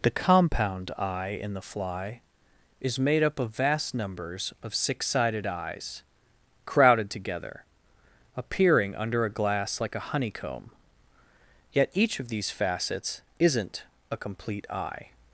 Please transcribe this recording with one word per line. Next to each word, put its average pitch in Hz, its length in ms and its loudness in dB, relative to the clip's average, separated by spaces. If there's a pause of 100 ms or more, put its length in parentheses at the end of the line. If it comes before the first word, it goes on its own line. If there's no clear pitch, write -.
The 123 80 6
compound 107 840 4
eye 95 440 -4
in 101 120 -4
the 95 80 -6
fly 95 600 -6 (580)
is 127 180 -4
made 147 240 2
up 151 160 2
of 113 140 -2
vast 143 420 -2
numbers 92 600 -6 (100)
of 113 100 -8
six - 340 -2
sided 110 380 0
eyes 87 560 -8 (640)
crowded 120 440 6
together, 92 560 -8 (720)
appearing 127 580 4
under 113 300 0
a 104 40 -2
glass 101 520 -2
like 110 140 -4
a 104 40 -4
honeycomb; 82 720 -4 (1000)
yet 139 200 4
each - 260 2
of 120 100 -8
these 107 200 -4
facets - 720 -4 (180)
isn't 135 440 0 (260)
a 110 60 -4
complete 104 540 -8
eye. - 400 -6 (240)